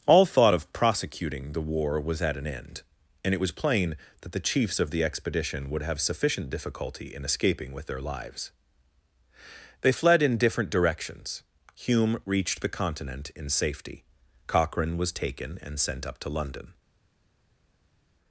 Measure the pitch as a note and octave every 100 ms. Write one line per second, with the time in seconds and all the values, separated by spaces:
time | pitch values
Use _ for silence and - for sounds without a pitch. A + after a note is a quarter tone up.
0 | - F3 F#3+ - A2+ F2 - - A#2 G#2+
1 | - - E2 D2 C#2 D#2+ D#2 D#2 D2+ D2+
2 | D2+ D#2 E2 C#2 D2 B1+ - - _ _
3 | _ _ F#2+ F#2 F2+ - D#3 A2+ F2 D2+
4 | - _ - G2 - C#3 G#2+ - E2 E2
5 | D#2 - - D#2+ D2+ D2 C#2 D2+ E2 D2+
6 | - - D3 - C#2+ C#2 D2 - C2+ -
7 | C#2 C#2 C2+ - G2 E2+ C2 C2+ C#2 C2+
8 | C#2+ C2 A1+ - - _ _ _ _ _
9 | _ _ _ _ - - - _ C3 B2+
10 | E3+ E3+ C#3+ A2+ A#2 - F#2 F#2+ E2+ D#2+
11 | - - - - _ _ - - - A#2+
12 | A2 A#2 - G2 F2+ - G2+ - F2+ D#2
13 | C#2 C2 C#2+ D2+ D2 - D#2+ D2 - -
14 | _ _ _ _ - E2+ D#2+ - D#2+ E2+
15 | F2 - C#2+ C2 C2 - C#2+ C#2+ - C2+
16 | C2+ - D2+ D2+ C#2+ C2 - - _ _
17 | _ _ _ _ _ _ _ _ _ _
18 | _ _ _